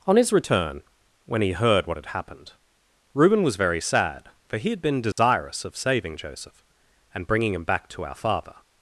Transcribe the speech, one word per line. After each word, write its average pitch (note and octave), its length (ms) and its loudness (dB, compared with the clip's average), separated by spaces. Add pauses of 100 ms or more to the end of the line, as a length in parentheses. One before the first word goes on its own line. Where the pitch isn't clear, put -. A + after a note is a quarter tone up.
On F#3+ 80 4
his A#3 180 4
return, F2 480 0 (440)
when A2 180 0
he F#2+ 80 0
heard F#2+ 340 2
what E2 120 -4
had D2+ 100 -14
happened, - 460 -10 (640)
Reuben E3+ 280 4
was B2+ 140 0
very F2 260 0
sad, E2+ 480 -2 (160)
for - 120 -8
he C#3 120 -2
had A3 100 -6
been C#3+ 220 -2
desirous A2 640 0
of F#2+ 120 -12
saving A2 400 -2
Joseph - 460 -16 (500)
and F2+ 140 -8
bringing A2 280 0
him E2+ 100 -6
back F#2 260 -2
to F#2 140 -10
our C#2 100 -10
father. G2 400 -4 (280)